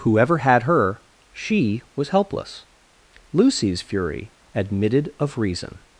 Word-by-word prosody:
Whoever 120 +9 +4
had 125 -4 +5
her, 115 - +2 0.3
she 120 - -1
was 140 0 -3
helpless. 195 +3 -2 0.7
Lucy's 105 - +3
fury 95 -3 -5 0.2
admitted 105 - 0
of 145 -3 -3
reason. 95 -6 -4
120 Hz, 110 wpm, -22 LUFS, 100-145 Hz, 0.7 s, had